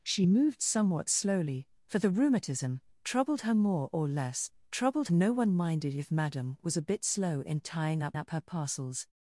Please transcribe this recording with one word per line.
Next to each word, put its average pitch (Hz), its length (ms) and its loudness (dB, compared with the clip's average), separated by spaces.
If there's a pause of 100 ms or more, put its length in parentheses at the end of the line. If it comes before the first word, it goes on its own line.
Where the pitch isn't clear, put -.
She 190 240 2
moved 254 360 4
somewhat 190 480 0
slowly, 160 580 -2 (180)
for 208 140 -2
the 202 100 4
rheumatism 180 720 0 (220)
troubled 269 380 0
her 226 120 0
more 196 380 2
or 156 160 0
less; 139 420 -4 (220)
troubled 269 400 0
no 185 200 4
one 226 240 2
minded 160 380 0
if 143 160 -6
Madame 143 540 -2
was 165 120 -2
a 151 120 -2
bit 185 160 -4
slow 170 380 -2
in 151 180 -4
tying 156 420 -2
up 143 160 -6
up 147 160 -8
her 160 120 -4
parcels. 139 680 -8 (240)